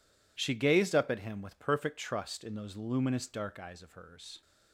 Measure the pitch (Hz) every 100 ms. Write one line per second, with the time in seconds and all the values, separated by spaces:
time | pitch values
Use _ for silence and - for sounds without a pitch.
0 | _ _ _ - - 113 143 170 196 151
1 | 127 117 107 104 98 - - 143 151 -
2 | - 110 95 - 113 107 104 95 113 127
3 | 131 127 - 110 101 - 90 90 92 92
4 | 85 85 - - _ _ _